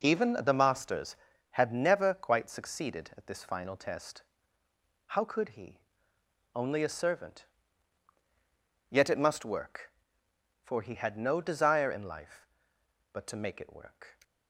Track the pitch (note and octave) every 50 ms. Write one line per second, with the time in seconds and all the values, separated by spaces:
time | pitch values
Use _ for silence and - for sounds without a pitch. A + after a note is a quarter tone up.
0 | - C#3+ E3 E3+ B3 A#3+ A#3+ - A#2 C3+ C3+ C3+ C3+ C#3 C3 - - - F#2+ D2+
1 | C#2+ - - _ - _ _ _ _ _ - - B2+ A2+ A2+ B2 C3 E3+ G3+ G3+
2 | G3 F#3+ F3+ - - - A#2 A#2 - - - - - - - - D3+ B2 - E2
3 | - - - - - - G2 - - - G2 F2+ F2+ F#2+ F#2+ - - G#2 F2 -
4 | - - - - _ _ _ _ _ _ _ _ _ _ _ _ _ _ _ _
5 | _ - - G3 A3 A3 - A3 G#3+ G#3+ - A2+ F#2 E2+ F#2 _ _ _ _ _
6 | _ _ _ _ _ _ _ _ _ _ _ A#2+ B2 C3 D3 D3+ D#3 D3 - -
7 | - E3+ F3 D3 F2+ E2 - - - _ _ _ _ _ _ _ _ _ _ _
8 | _ _ _ _ _ _ _ _ _ _ _ _ _ _ _ _ _ _ A#2 C3+
9 | C#3 F3+ E3 - C#3+ D3+ D3 - - A2+ G2+ D#2+ - - _ - - - _ _
10 | _ _ _ _ _ _ _ _ _ _ _ _ _ - C3 A#2 G2+ B2 A2+ -
11 | - A2 G2+ G#2+ A2+ C3 D3+ F3 E3 - D#3+ C#3 D#3 D3 D#3 D3+ C#3+ C3 - G#2
12 | G2+ F#2 D#2+ D#2 D2+ - - - _ _ _ _ _ _ _ _ _ _ _ _
13 | _ _ - G#2 - - - G#2+ G#2 G2 - - - - - D2 - - _ _
14 | - - - _ _ _ _ _ _